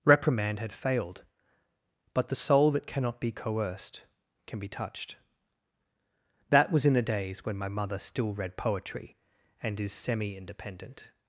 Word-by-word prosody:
Reprimand 110 -8 +5
had 110 -2 -6
failed, 120 -9 -3 0.9
but - - 0
the - - -1
soul 145 +2 +6
that 145 - -2
cannot 120 -3 -3
be 120 -1 -2
coerced 105 -4 -5 0.4
can - - -8
be 100 -1 -7
touched. - - -8 1.3
That - - +7
was 150 -2 +4
in 140 - +7
the 125 - +4
days 100 -4 -3
when 105 -3 -3
my 100 0 -4
mother 100 -1 -4
still 110 +1 -2
read 95 -2 -6
poetry - - -4 0.5
and 105 -1 -4
is 100 -1 -1
semi 105 -5 -1
independent. 95 0 -13
105 Hz, 150 wpm, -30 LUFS, 100-120 Hz, 1.3 s, That